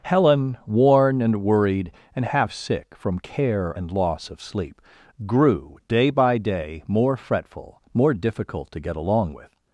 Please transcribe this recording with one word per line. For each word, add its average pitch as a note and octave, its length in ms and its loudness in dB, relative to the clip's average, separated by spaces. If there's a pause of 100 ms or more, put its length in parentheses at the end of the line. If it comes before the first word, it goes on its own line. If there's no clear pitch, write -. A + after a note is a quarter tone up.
Helen, D3 600 2
worn C3+ 560 4
and A2 220 0
worried, G2 480 2 (240)
and B2+ 100 -2
half B2 260 -2
sick - 440 -6
from F#2 240 -4
care G2+ 560 -4
and E2+ 160 -8
loss F2+ 380 -2
of - 140 -16
sleep, E2 360 -8 (460)
grew A2+ 540 0 (100)
day B2 220 2
by B2+ 260 2
day E2+ 520 -4
more A#2+ 280 0
fretful, - 640 -8 (120)
more C3+ 200 2
difficult F#2+ 600 -6
to D#2 80 -10
get E2 160 -6
along F2 380 0
with. - 200 -20 (180)